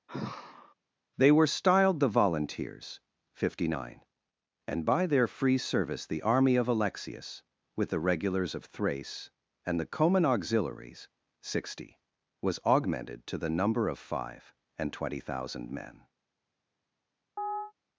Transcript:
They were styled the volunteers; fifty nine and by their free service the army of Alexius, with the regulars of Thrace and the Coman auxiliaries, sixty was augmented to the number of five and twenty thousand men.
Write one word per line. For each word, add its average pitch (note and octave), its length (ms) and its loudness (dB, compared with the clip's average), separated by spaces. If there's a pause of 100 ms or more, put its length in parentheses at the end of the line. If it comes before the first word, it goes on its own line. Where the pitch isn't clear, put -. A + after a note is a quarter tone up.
(1160)
They C3+ 140 8
were D3+ 160 6
styled F#3+ 540 4
the C3+ 80 4
volunteers; D#2+ 880 0 (340)
fifty E2+ 400 -2
nine B1 320 -6 (680)
and D#2 180 -2
by E3 220 2
their C3+ 180 4
free C3 320 2
service D2+ 480 -2
the D#2+ 160 -4
army C3 320 4
of B2 140 2
Alexius, G#2 760 -4 (340)
with G#2 140 0
the F2+ 80 0
regulars F2+ 560 0
of C#2+ 100 -8
Thrace - 680 -6 (340)
and F2 140 0
the D#2+ 60 -2
Coman F3+ 380 2
auxiliaries, F#2+ 840 -2 (340)
sixty - 560 -8 (420)
was F#2 240 -2
augmented E2+ 640 0
to E2+ 120 -6
the E2 120 -4
number G2+ 380 0
of D2 100 -4
five A#1+ 560 -10 (240)
and D#2 140 -4
twenty C#2+ 280 -6
thousand C2 500 -8
men. A1 340 -12 (2000)